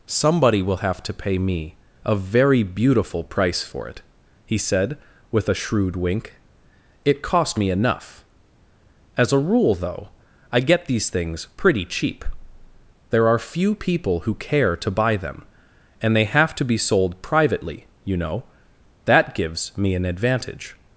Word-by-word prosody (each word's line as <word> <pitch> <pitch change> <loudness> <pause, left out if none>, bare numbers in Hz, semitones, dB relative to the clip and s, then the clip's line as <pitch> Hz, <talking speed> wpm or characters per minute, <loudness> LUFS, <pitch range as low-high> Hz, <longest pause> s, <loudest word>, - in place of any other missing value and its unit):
"Somebody 140 - +3
will 95 0 -1
have - - -3
to - - -6
pay 95 -2 -3
me 90 -4 -4 0.3
a 110 - +1
very 120 +6 +4
beautiful 105 -3 +1
price - - 0
for - - -10
it," - - -15 0.4
he - - -1
said, - - -1 0.3
with - - 0
a - - +1
shrewd 95 -5 -1
wink. 90 +4 -4 0.7
"It 145 0 +3
cost 170 - +1
me 100 -2 +1
enough! 95 +2 -2 0.9
As 125 +2 +3
a 140 +1 +4
rule, 215 - +3
though, 90 0 -8 0.4
I 120 0 +4
get 175 +6 +3
these 120 - 0
things 80 -2 -4
pretty - - +3
cheap. - - -4 0.9
There 115 0 +4
are 115 0 +4
few 190 - -1
people 170 - -2
who 110 -2 -2
care 140 -12 +1
to 110 +5 -4
buy 110 +2 +2
them, 95 - -9 0.5
and 110 0 +2
they 110 0 +5
have 150 +9 +4
to 150 - -2
be 115 -3 +1
sold 95 -3 +1
privately, 155 -1 0 0.2
you 95 -1 -3
know: 80 -3 -5 0.6
that - - +5
gives 80 +1 -4
me 95 -1 0
an 90 0 -2
advantage. 115 +8 -3
110 Hz, 155 wpm, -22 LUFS, 95-135 Hz, 0.9 s, they